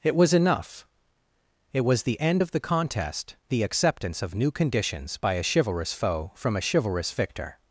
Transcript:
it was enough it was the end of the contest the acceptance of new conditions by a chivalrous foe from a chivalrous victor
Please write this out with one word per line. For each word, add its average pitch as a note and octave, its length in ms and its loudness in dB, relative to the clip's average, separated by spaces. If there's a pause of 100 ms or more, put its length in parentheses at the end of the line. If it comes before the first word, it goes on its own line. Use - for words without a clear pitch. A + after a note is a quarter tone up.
it D3+ 120 2
was E3 180 6
enough E3+ 540 2 (840)
it C3 120 2
was B2 180 2
the A#2+ 160 -2
end E3+ 220 2
of F3+ 140 0
the D3+ 80 0
contest D3 720 -4 (140)
the A#2+ 140 2
acceptance - 600 0
of E2+ 100 -6
new A#2+ 180 0
conditions G#2+ 680 -2
by G2 180 -2
a F2+ 100 -2
chivalrous F#2 500 0
foe F2 420 -2
from A2+ 200 -2
a F#2+ 60 -2
chivalrous G2 500 0
victor - 460 -6 (140)